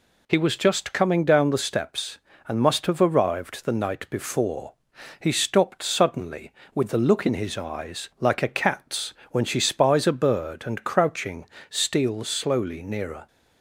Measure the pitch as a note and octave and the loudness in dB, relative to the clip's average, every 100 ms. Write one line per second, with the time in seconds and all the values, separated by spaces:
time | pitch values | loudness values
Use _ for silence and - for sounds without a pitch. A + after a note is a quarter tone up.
0 | _ _ _ D#3+ D#3+ - F#3+ - - - | _ _ _ 2 2 2 2 2 -6 0
1 | F#3+ F3 D#3+ D3+ C#3+ C#3 - - D#2 - | 2 4 6 4 4 0 -2 -4 -4 -8
2 | - - _ - - A2+ C#3 D3 - E3 | -10 -14 _ -20 -4 2 2 2 -2 2
3 | F3+ D#3 F#2 F2 F#2 - - A2+ G2+ F#2+ | 4 4 2 -2 -8 -8 -4 -2 -2 -6
4 | - A2 - - G#2+ D#2 - _ _ - | -8 -8 -4 -2 -2 -4 -10 _ _ -20
5 | - - E3 - - G3 F3 - - - | -20 -4 -2 0 2 2 2 -4 -6 2
6 | E3+ - F2 D2+ - _ - - A#2 A2+ | 2 2 -10 -12 -16 _ -6 -2 0 2
7 | C3 G#3 D3+ F#2+ G2+ - E2 D#2 D#2+ E2+ | 2 2 2 -2 -4 -6 -8 -8 -10 -12
8 | - _ A#2+ - C3 - F#3 C#3 _ - | -14 _ 0 0 -2 0 -2 -2 _ -10
9 | - - - B2 A#2 B2 - - C3+ D3 | -10 -14 -4 -2 0 -2 -2 2 4 4
10 | F3 C3+ D3 G#2 D#2+ D#2+ - A2+ - - | 2 2 0 0 -4 -10 -8 -6 0 2
11 | E3 - G2 E2+ E2+ - - - - D3+ | 2 -2 -10 -10 -16 -20 -10 -4 -2 0
12 | B2+ G#2+ - - C#3+ C3 F#2 E2 F#2 G#2+ | 0 -2 -6 -4 0 0 0 -6 -6 -6
13 | F2+ D2+ - _ _ _ | -6 -8 -16 _ _ _